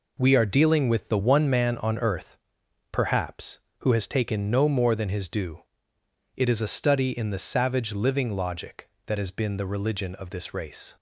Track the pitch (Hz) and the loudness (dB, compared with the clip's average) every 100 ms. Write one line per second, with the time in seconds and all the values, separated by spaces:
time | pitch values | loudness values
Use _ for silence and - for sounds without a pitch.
0 | _ - 127 131 110 139 156 156 127 113 | _ 0 4 6 4 4 4 4 2 0
1 | - 104 104 143 147 127 120 117 110 110 | 2 0 4 4 4 2 0 0 -2 0
2 | 113 92 - - _ _ _ _ _ - | 0 -2 -8 -20 _ _ _ _ _ -2
3 | 107 123 82 - - - _ _ 131 117 | 0 0 -2 -8 -8 -10 _ _ 0 2
4 | - 135 117 104 101 123 151 135 120 110 | 2 -2 -2 -2 0 2 2 2 2 0
5 | 104 101 92 107 87 80 _ _ _ _ | -2 -2 -2 -4 -4 -8 _ _ _ _
6 | _ _ _ - 123 110 110 - 147 135 | _ _ _ -2 0 2 0 0 2 2
7 | 131 123 107 98 - 131 127 127 110 101 | 0 -2 -2 0 0 0 0 -2 -2 -2
8 | 120 135 123 98 90 85 - - - _ | 0 0 -2 -2 -4 -6 -10 -16 -20 _
9 | - 104 95 - 107 98 98 101 104 104 | -6 -4 -4 -2 -2 -2 -2 -2 -2 -2
10 | 92 90 92 90 - 98 78 - - - | -6 -8 -10 -8 -6 -6 -8 -8 -10 -10